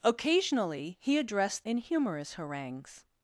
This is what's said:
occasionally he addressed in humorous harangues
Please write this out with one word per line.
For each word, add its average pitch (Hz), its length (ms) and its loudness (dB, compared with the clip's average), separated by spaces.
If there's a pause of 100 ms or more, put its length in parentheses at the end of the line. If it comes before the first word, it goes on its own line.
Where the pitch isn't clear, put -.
occasionally 226 960 2
he 285 200 2
addressed 202 440 0
in 233 160 -2
humorous 226 560 0
harangues 139 720 -8 (180)